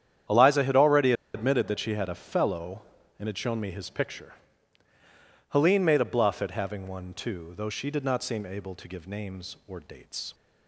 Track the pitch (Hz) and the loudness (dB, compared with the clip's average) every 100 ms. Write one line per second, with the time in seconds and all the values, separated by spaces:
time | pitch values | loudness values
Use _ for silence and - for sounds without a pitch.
0 | _ _ - 110 135 143 131 131 151 147 | _ _ 2 6 8 6 4 6 6 6
1 | 131 120 _ - 117 135 101 104 - 107 | 4 2 _ -4 0 2 0 -2 -2 -2
2 | 92 87 - 180 131 85 87 98 - _ | -4 -6 -4 0 0 0 -6 -12 -16 _
3 | _ _ 107 98 123 113 104 92 - - | _ _ -8 -4 -4 -2 -4 -6 -8 -4
4 | 139 - - - _ _ _ _ _ _ | -4 -6 -16 -20 _ _ _ _ _ _
5 | _ - _ _ _ 143 160 196 175 147 | _ -20 _ _ _ 2 4 4 4 4
6 | 113 123 107 - 98 110 98 98 95 92 | 2 2 2 2 -4 -4 -4 -6 -8 -8
7 | 92 90 120 90 82 90 107 - 139 143 | -10 -6 -6 -6 -8 -8 -6 -4 -4 -2
8 | 135 127 - 110 98 98 95 90 87 90 | -2 -2 -2 -4 -4 -8 -8 -12 -10 -12
9 | 87 104 101 92 87 - - 92 78 71 | -8 -8 -6 -8 -12 -16 -12 -12 -12 -18
10 | - - - - _ _ | -14 -12 -12 -16 _ _